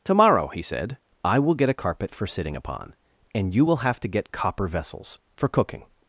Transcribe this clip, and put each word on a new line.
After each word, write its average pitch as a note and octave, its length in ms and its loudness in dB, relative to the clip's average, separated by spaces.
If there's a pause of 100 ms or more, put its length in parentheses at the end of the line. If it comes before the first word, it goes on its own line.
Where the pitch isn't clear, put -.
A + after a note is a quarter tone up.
"Tomorrow," F#3+ 440 6
he - 160 -8
said, E2+ 340 -6 (280)
"I A2 160 4
will D3+ 160 2
get C3+ 120 2
a C3 60 0
carpet - 400 -4
for G2+ 120 -6
sitting D2+ 300 -6
upon, A#1+ 400 -10 (400)
and F#2+ 200 0
you C3 100 6
will E3 140 4
have B2 240 -2
to G#2+ 80 -6
get F#2+ 240 -4
copper - 340 -4
vessels, - 540 -8 (160)
for C#3 100 0
cooking." - 380 -2 (240)